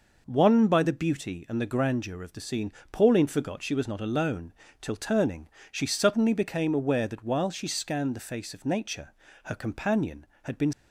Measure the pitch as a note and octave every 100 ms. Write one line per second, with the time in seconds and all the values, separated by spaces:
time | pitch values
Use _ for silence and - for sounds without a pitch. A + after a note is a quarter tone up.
0 | _ _ - B2+ G3 A#3 A3 E3+ E3 D3
1 | E3 C#3+ - F2+ - A#2 A2+ B2 C3+ B2
2 | G#2 F2+ F2+ - - A#2+ G#2 - - -
3 | A3 A3 C#3+ D#3 - F#2+ - C#3 A#2+ G2+
4 | A2 B2+ D#3+ G2 E2+ _ - _ - G#2+
5 | - A3 D3+ E2+ D#2 - - - C3+ -
6 | G3+ G#3+ A3+ G#3+ G3 E3+ D#3+ D3 C3+ C3
7 | A2 A2 A2+ C3+ F#3+ - E3 - - D3
8 | C#3 A2+ - A#2+ - - C#3 G3 - -
9 | C#2+ _ - - - A2 A2+ - G3+ G#3+
10 | A#2 D2 - _ - B2 D3 C#3+ _